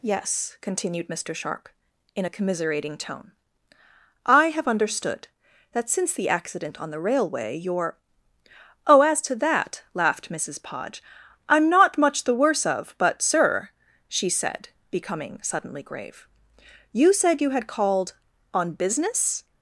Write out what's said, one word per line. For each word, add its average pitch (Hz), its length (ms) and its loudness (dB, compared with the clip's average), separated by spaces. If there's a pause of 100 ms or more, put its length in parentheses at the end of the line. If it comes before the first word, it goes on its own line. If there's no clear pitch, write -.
"Yes," - 600 -4
continued 175 480 -6
Mister 160 260 -8
Sharp, - 340 -8 (460)
in 190 100 -4
a 175 60 -4
commiserating 156 680 -4
tone; - 380 -14 (920)
"I 285 220 6
have 311 200 -2
understood, 214 640 -2 (460)
that 240 160 -4
since 359 240 0
the 196 160 -2
accident 170 500 -6
on 156 100 -8
the 151 120 -8
railway 156 560 -2
your" 175 400 -4 (880)
"Oh, 277 160 10
as 302 180 4
to - 160 -4
that," 285 460 -2 (100)
laughed 165 380 0
Missus 147 280 -8
Podge, - 440 -12 (480)
"I'm 311 180 6
not 359 300 6
much 285 260 2
the 247 100 2
worse 294 320 2
of 143 320 -4
but, - 240 0
sir," - 500 2 (360)
she - 220 -4
said, - 400 -6 (200)
becoming 170 520 -8
suddenly 143 400 -8
grave, - 440 -16 (680)
"you 311 180 6
said 339 300 2
you 285 80 2
had 262 180 -2
called 196 460 0 (400)
on 175 220 0
business?" 294 680 -2 (200)